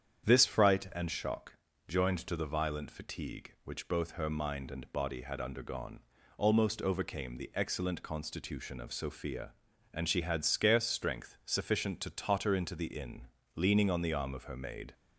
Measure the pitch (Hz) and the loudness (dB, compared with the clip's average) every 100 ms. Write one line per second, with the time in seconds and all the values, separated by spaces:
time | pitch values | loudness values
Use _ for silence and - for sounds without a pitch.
0 | _ _ 104 127 - - 101 95 90 87 | _ _ 6 6 6 8 8 6 2 -4
1 | 85 - - 55 - - _ _ - 87 | -2 -2 -4 -4 -8 -20 _ _ -2 2
2 | 92 90 - 82 76 78 78 76 73 - | 4 2 -2 -2 0 0 0 -2 -6 -10
3 | - - 71 53 - _ - 73 - 85 | -12 -6 -6 -8 -14 _ -10 -10 -2 0
4 | 82 - 78 76 76 71 67 67 65 73 | 0 -2 -2 0 -2 -2 -6 -8 -4 -2
5 | 69 64 65 67 64 65 64 65 53 55 | -2 -4 -6 -6 -4 -6 -6 -6 -8 -12
6 | _ _ - - 104 110 107 - 95 90 | _ _ -20 2 4 6 4 2 0 0
7 | 90 80 64 62 67 95 101 - 90 87 | -2 -4 -6 -6 -4 -4 -2 -2 -2 -2
8 | - 78 78 78 - 69 - 64 60 - | -4 -6 -4 -8 -8 -8 -8 -10 -8 -6
9 | 76 - 78 62 55 _ _ _ _ - | -6 -4 -6 -4 -8 _ _ _ _ -4
10 | 85 92 85 82 - - 107 117 - - | 0 0 2 0 0 2 4 4 2 -2
11 | - 64 - - - - - 107 101 85 | -2 -4 -10 -18 -4 -4 0 0 0 -4
12 | - - - 98 107 95 87 80 82 71 | -8 -6 0 0 2 2 0 -4 -4 -4
13 | 65 55 - _ _ - 95 104 101 87 | -8 -10 -14 _ _ 0 4 6 6 4
14 | 85 76 67 67 - 65 62 55 53 - | 2 0 -2 -6 -8 -8 -8 -8 -12 -16
15 | _ | _